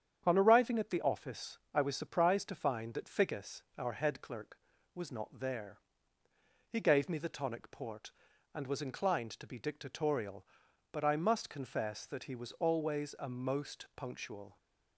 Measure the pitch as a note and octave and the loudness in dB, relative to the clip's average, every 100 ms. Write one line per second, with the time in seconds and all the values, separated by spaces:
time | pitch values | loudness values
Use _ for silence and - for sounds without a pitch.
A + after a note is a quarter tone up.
0 | _ _ - F3+ G3 A#3 B3 A#3 G#3+ F3+ | _ _ 4 6 10 8 8 0 0 2
1 | C#3 A2 C3+ - - - _ D3+ C#3 C3+ | 2 0 -6 -8 -12 -14 _ 2 2 -2
2 | D3 - E3+ G3 - - D3 A#2 A2+ C#3+ | -2 4 4 4 -2 -2 0 0 -4 -6
3 | - - G3 G#2 - - _ - B2+ G#2 | -6 2 2 2 -8 -16 _ -6 -4 0
4 | D3 C3 - A#2 - - _ _ _ F3 | 0 -2 -8 -8 -8 -18 _ _ _ -10
5 | E3 A#2+ - - C3 B2 G#2 G#2 _ _ | -6 -6 -6 -4 -4 -4 -8 -16 _ _
6 | _ _ _ _ _ _ _ A3+ F3 C#3+ | _ _ _ _ _ _ _ 2 6 6
7 | C#3+ D#3 E3 - C3+ A#2 - - A#2+ G#2+ | 4 -2 -4 -4 -4 -4 -12 -10 -8 -8
8 | - _ _ _ _ D#3+ B2+ C#3 C#3 - | -14 _ _ _ _ -8 -4 -4 -4 -2
9 | F#3+ D#3 A2+ - A2+ A#2+ D3+ D3+ C3+ - | 0 0 -4 -10 -12 -6 -6 -6 -12 -2
10 | D3+ C#3 G2+ G2 _ _ _ _ _ D3+ | 0 0 -2 -10 _ _ _ _ _ 0
11 | D3 D3+ F#3 A3+ - C#3+ B2+ C3+ G#2+ G#2+ | 2 2 2 0 -2 -8 -6 -2 -2 -4
12 | - - - B2 A#2+ - E3 E3 D3+ D3 | -10 -10 -8 -8 -10 -2 0 2 0 -2
13 | D3 - C#3 B2 B2+ C#3 D3 - - - | -4 -8 -8 -4 -2 -2 -4 -14 -16 -10
14 | B2+ A#2 - G#2 G2+ _ _ _ _ | -10 -8 -10 -10 -14 _ _ _ _